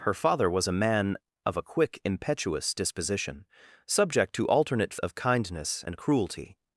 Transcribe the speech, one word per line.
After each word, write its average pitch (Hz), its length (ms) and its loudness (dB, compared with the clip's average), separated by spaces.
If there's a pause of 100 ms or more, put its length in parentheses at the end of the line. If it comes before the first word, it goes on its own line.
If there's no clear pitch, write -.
Her 104 140 0
father 156 340 2
was 90 180 2
a 92 100 0
man 104 380 2 (300)
of 92 120 0
a 87 60 -4
quick, - 400 -2
impetuous 95 720 -2
disposition, 87 720 -4 (400)
subject 156 480 2
to 113 140 0
alternate 123 500 2
of - 180 -4
kindness 95 680 -2
and 87 120 -6
cruelty. - 600 -2 (200)